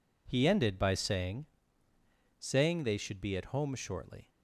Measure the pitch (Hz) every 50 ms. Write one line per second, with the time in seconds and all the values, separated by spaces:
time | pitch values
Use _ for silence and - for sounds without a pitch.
0 | _ _ _ _ _ - - 123 127 165 208 208 127 107 95 98 104 95 98 -
1 | - - 104 92 90 90 98 131 151 _ _ _ _ _ _ _ _ _ _ _
2 | _ _ _ _ _ _ _ _ - - - 135 147 165 175 170 147 117 104 101
3 | - - 110 95 - 101 95 90 - - - 135 151 143 131 - - - 95 82
4 | - - - - - _ _ _